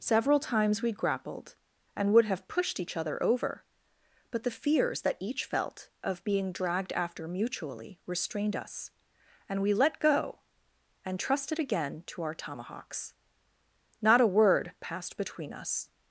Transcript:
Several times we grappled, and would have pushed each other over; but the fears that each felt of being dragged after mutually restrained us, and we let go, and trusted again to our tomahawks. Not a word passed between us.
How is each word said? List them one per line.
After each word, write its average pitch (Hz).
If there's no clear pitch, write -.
Several 247
times 214
we 233
grappled, 151
and 202
would 226
have 208
pushed -
each -
other 160
over; -
but 226
the 240
fears 277
that -
each 202
felt -
of 185
being 196
dragged 185
after 175
mutually 175
restrained 202
us, -
and 196
we 202
let 214
go, 285
and 185
trusted -
again 170
to -
our 160
tomahawks. -
Not 226
a 247
word 196
passed -
between -
us. -